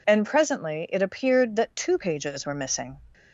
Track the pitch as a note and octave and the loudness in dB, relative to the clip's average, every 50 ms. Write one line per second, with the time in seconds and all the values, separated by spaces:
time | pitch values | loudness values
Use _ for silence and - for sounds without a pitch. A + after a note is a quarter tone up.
0 | _ - G#3+ G#3+ G#3 - - D4 D#4 - C#4 - D#3+ D#3+ D3+ D#3 D#3+ - - F#3 | _ 4 4 4 2 2 4 2 4 4 0 -4 -4 -6 -4 -6 -4 -4 0 0
1 | G3 F#3+ - - - C4 B3+ B3+ B3+ A#3 G#3 A3 A3+ - _ - - - F4+ F4 | 0 0 -2 -2 0 2 4 4 2 2 2 0 -2 -2 _ -6 0 0 0 0
2 | - F#3 D#3 C#3+ - D3 C#3 C#3 - D3 C#3+ C#3+ C3+ C3 - - C3 B2+ C3+ C#3+ | 0 -2 -4 -2 -4 -6 -6 -6 -8 -6 -6 -6 -4 -4 -4 -6 -6 -10 -14 -18
3 | - - - _ _ _ | -20 -20 -20 _ _ _